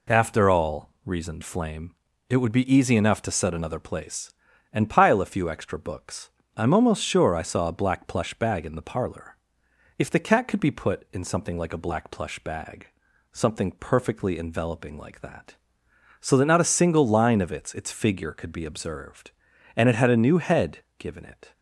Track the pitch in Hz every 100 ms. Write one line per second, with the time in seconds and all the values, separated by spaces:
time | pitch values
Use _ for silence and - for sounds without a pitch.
0 | - 113 113 113 98 90 78 76 - _
1 | - 90 80 80 - 90 80 78 87 _
2 | _ _ _ 127 120 120 127 135 127 113
3 | 107 98 - - 98 85 80 76 - 82
4 | 76 - - _ _ _ _ 107 107 -
5 | 190 110 87 98 85 78 - 76 - 73
6 | - - - _ _ - 113 196 247 202
7 | - 185 127 85 82 98 85 82 98 82
8 | - 92 - - 113 92 76 80 - 127
9 | 107 - - _ _ _ _ _ _ -
10 | 143 165 - 226 240 202 - - 107 92
11 | _ 95 87 90 92 87 82 85 87 78
12 | - - 80 - 85 80 78 - - _
13 | _ _ _ - 120 110 98 - - 127
14 | - 110 98 82 82 82 82 80 76 73
15 | 73 - - - - _ _ _ _ _
16 | _ _ - 135 143 170 165 - 175 160
17 | 127 107 117 110 85 76 - - - -
18 | 110 82 78 - 82 85 78 - 85 73
19 | - - - _ _ _ _ - 120 113
20 | 123 117 120 170 - 160 85 - _ _
21 | 80 78 76 - - _